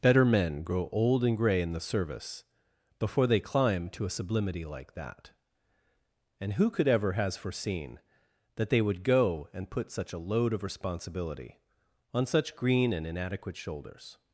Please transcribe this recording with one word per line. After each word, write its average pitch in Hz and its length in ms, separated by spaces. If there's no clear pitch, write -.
Better 127 240
men 87 380
grow 90 280
old 120 320
and 117 140
gray 104 240
in 85 120
the 82 60
service 78 640
before 127 300
they 113 120
climb 95 520
to - 140
a 90 40
sublimity 92 560
like 71 300
that. - 360
And 98 140
who 196 180
could 151 160
ever 104 260
has 98 240
foreseen 90 640
that 110 160
they 120 100
would 98 220
go 101 500
and 92 160
put - 220
such - 200
a 87 80
load 110 340
of 98 100
responsibility 85 960
on 127 120
such - 300
green 123 380
and 80 120
inadequate 90 520
shoulders? - 640